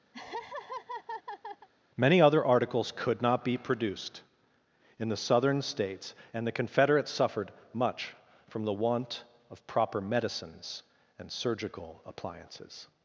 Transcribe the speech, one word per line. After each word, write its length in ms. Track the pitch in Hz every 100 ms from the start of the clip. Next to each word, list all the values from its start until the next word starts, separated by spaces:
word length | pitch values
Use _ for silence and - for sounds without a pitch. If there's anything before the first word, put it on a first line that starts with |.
| _ - - 453 466 571 403 523 - 466 - 440 - 415 427 - - _ _ -
Many 240 | 127 180
other 240 | 147 151
articles 480 | 135 123 120 120 104 -
could 260 | 127 110
not 220 | 120 123
be 140 | 131 123
produced 640 | - 120 110 90 - - _ _ _ _ _ _ _ -
in 100 | 113
the 80 | 101
Southern 460 | - 120 135 139
States, 520 | 135 - 98 95 - - -
and 140 | 113 117
the 40 |
Confederates 600 | 110 120 - 139 147 123
suffered 400 | - 123 110 95 - -
much 420 | 113 120 - - - _ _ _
from 160 | 110
the 80 | 107
want 520 | 101 113 120 127 - - _ _
of 160 | - -
proper 340 | 123 113 107
medicines 840 | 98 120 113 - 80 82 - - _ _ _ -
and 120 | -
surgical 720 | - 127 110 104 - 82 80
appliances. 840 | - - 95 85 82 - 85 - - _